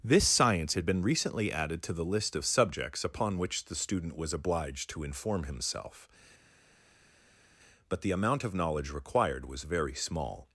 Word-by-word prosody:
This -, -, +7 dB
science 80 Hz, -3 st, +6 dB
had 95 Hz, -, -1 dB
been 95 Hz, +1 st, +1 dB
recently 110 Hz, -, +1 dB
added 80 Hz, +2 st, -3 dB
to -, -, -4 dB
the 85 Hz, -1 st, -4 dB
list 105 Hz, +4 st, 0 dB
of -, -, -3 dB
subjects -, -, +2 dB
upon 105 Hz, -3 st, -2 dB
which 90 Hz, 0 st, -2 dB
the 85 Hz, -, -10 dB
student 85 Hz, +1 st, -3 dB
was 80 Hz, -1 st, -3 dB
obliged 80 Hz, -7 st, -2 dB
to 80 Hz, -, -7 dB
inform 85 Hz, +7 st, -3 dB
himself, 65 Hz, -3 st, -5 dB, 1.8 s
but -, -, -3 dB
the 100 Hz, -, 0 dB
amount 110 Hz, +9 st, +1 dB
of 115 Hz, -5 st, -3 dB
knowledge 75 Hz, -5 st, -2 dB
required 70 Hz, -1 st, 0 dB
was 65 Hz, -1 st, -9 dB
very -, -, -2 dB
small. -, -, -4 dB
85 Hz, 165 wpm, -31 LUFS, 75-95 Hz, 1.8 s, This